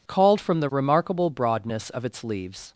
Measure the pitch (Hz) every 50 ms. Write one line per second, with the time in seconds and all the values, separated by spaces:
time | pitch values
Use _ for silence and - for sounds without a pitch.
0 | _ - - 190 190 202 208 202 - - 170 165 147 139 135 139 135 139 147 165
1 | 170 - 190 170 175 170 131 131 123 113 113 110 104 113 113 110 - - - 123
2 | 117 123 - - - 113 107 98 92 92 95 - - - _